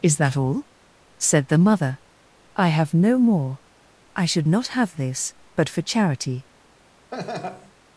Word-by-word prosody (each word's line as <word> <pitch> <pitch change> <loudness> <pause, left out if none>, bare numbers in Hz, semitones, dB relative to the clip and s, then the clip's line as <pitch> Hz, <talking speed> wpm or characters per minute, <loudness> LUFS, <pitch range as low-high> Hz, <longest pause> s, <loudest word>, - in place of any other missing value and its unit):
"Is 165 -5 +4
that 145 -4 +1
all?" 140 - -2 0.5
said 150 -5 +3
the 155 - +4
mother. 170 -9 +3 0.6
"I 190 -4 +3
have 160 -2 +1
no 210 +10 +4
more. 160 - +2 0.6
I 185 - 0
should 165 -1 0
not 205 +11 +2
have 245 -10 -2
this, 130 -3 -4 0.2
but 165 - +2
for 170 - -4
charity." 145 - -2
165 Hz, 135 wpm, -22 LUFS, 140-200 Hz, 0.6 s, Is